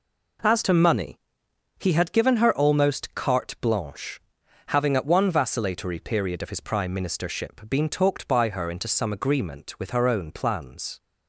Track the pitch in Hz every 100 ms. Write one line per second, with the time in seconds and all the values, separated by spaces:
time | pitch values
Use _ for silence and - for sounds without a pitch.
0 | _ _ _ _ 214 226 - 175 170 123
1 | 80 - _ _ _ _ _ _ 190 160
2 | 180 226 233 240 233 - 147 147 143 -
3 | - - - 127 - - 113 107 76 -
4 | - - _ _ _ _ - 143 143 135
5 | 139 175 202 156 131 - 101 90 92 85
6 | - 110 95 87 90 92 - 107 92 92
7 | 90 - 90 - - - 107 135 156 -
8 | 190 - - 127 117 98 85 87 - -
9 | 113 104 131 143 90 71 - - 95 123
10 | 123 110 80 - 123 95 65 - - -
11 | _ _